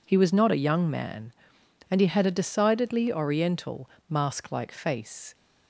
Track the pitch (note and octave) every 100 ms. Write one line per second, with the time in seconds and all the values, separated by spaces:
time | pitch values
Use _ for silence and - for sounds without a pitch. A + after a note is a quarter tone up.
0 | _ F#3+ F#3 G3 A3 D3 C#3+ E3 E3+ B2+
1 | A#2+ G#2+ A2 _ _ _ _ _ - F#3+
2 | F#3+ G3+ F#3+ F3+ F3+ - G#3 A3+ B3 A#3
3 | A#3 E3 D3 D3+ E3+ F3 - C#3 C3 -
4 | _ D3+ C#3+ - - C3 A#2+ - E3 B2
5 | A2 - - - _ _